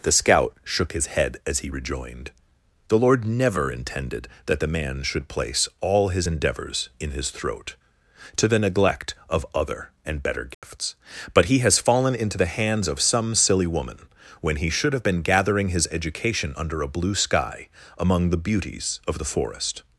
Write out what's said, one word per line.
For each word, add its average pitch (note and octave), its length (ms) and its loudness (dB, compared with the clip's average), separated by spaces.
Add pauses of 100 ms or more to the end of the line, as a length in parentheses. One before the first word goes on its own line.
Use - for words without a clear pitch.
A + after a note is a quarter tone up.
The D#2+ 80 2
scout D#2+ 520 4
shook - 300 -2
his C#2 140 -4
head B1+ 380 0
as D#2 140 -2
he C#2+ 100 -6
rejoined: B1+ 640 -8 (560)
"The A2 100 6
Lord B2 300 6
never A2 420 0
intended B1 600 -8 (160)
that D2+ 140 0
the D#2 140 0
man C2+ 280 -4
should C2+ 260 -6
place B1 400 -2 (140)
all G2+ 260 4
his F#2 180 0
endeavors D2 680 -2 (100)
in D2+ 100 -6
his C#2+ 220 -6
throat, - 420 -8 (640)
to - 100 4
the A2 140 4
neglect G2 560 2 (120)
of D#2 160 0 (120)
other D2 340 -2 (160)
and D2+ 160 -6
better B1+ 220 -4
gifts! - 500 -12 (400)
But F2 120 8
he C3 200 4
has - 160 4
fallen B2+ 320 4
into G#2+ 240 -2
the F#2 80 4
hands G#2+ 400 -2
of D2+ 160 -4
some A2+ 320 0
silly F#2+ 320 4
woman, C#2+ 400 -4 (340)
when D#2 180 -2
he D#2 120 -2
should C#3+ 240 0
have B2+ 80 -4
been F2 200 0
gathering G2 480 2
his F2 200 0
education E2 680 -4
under D#2+ 240 -4
a C#2+ 100 -4
blue F2+ 240 -2
sky, - 540 -2 (280)
among F2 340 2
the E2+ 120 0
beauties - 640 -4
of - 100 -2
the - 140 -6
forest. - 520 -4 (160)